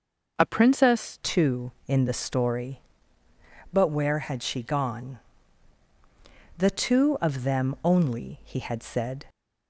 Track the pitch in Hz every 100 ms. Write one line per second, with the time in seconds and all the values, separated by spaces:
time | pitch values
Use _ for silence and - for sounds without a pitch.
0 | _ _ _ - - - 240 269 254 233
1 | - - - - 151 123 123 - - 135
2 | 123 120 - 131 123 120 127 131 _ _
3 | _ _ _ _ - - - 190 175 151
4 | 147 151 - 131 - 131 117 143 131 110
5 | 127 123 _ _ _ _ - _ _ _
6 | _ _ - - - - 190 - - 247
7 | 294 294 160 135 127 131 131 135 165 180
8 | 151 117 131 139 - 131 - 117 - 123
9 | 117 135 - _ _ _